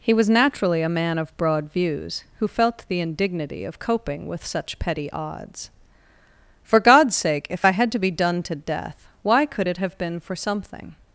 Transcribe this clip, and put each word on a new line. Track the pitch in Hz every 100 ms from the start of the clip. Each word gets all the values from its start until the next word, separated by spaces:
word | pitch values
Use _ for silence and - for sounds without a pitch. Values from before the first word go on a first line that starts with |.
He | -
was | 226 214
naturally | 226 277 - 190 165
a | 160
man | 170 170 165
of | 156 -
broad | 165 156 147
views, | 180 175 147 - - - -
who | 208
felt | - 233 233 -
the | 180
indignity | 165 156 196 180 147 -
of | 95 -
coping | - 233 180 143
with | 160 170
such | - 165 - -
petty | - 160 143
odds. | 156 156 - - - - _ _ _ _ _ _ _ _ _
"For | _ 220
God's | 240 277 285 -
sake, | 165 147 -
if | 185
I | 190
had | 185 240
to | 220
be | 190
done | 165 175 175
to | - 151
death, | 160 147 - - - _
why | 202 240 294
could | - 180
it | 175
have | 190 -
been | 170 170
for | - 180
something?" | 214 202 - - - 160 _